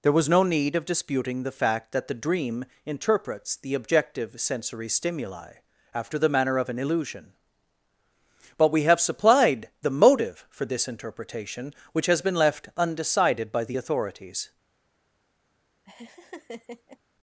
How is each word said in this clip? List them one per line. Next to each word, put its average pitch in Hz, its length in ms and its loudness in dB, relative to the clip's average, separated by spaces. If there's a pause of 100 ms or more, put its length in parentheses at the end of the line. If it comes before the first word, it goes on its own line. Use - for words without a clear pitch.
There 147 100 4
was 147 180 2
no 175 120 6
need 156 340 0
of 156 100 -2
disputing 131 580 -4
the 131 80 -4
fact 113 400 -2
that 131 160 -4
the 135 80 -4
dream 127 500 -4 (200)
interprets 147 680 -4
the 135 200 -6
objective 127 680 0
sensory 113 480 -6
stimuli 101 640 -6 (400)
after 120 240 -6
the 147 120 2
manner 131 280 2
of 127 120 0
an 120 100 -6
illusion; 135 540 -4 (1200)
but 156 140 6
we 156 100 2
have 165 180 6
supplied 202 680 2 (140)
the 143 80 0
motive 143 580 4
for - 160 -6
this 120 220 -4
interpretation 117 880 -10 (180)
which 160 140 -2
has 165 160 2
been 190 100 0
left 156 420 2
undecided 156 760 0
by 117 120 -2
the 120 140 -6
authorities. 107 760 -4 (2750)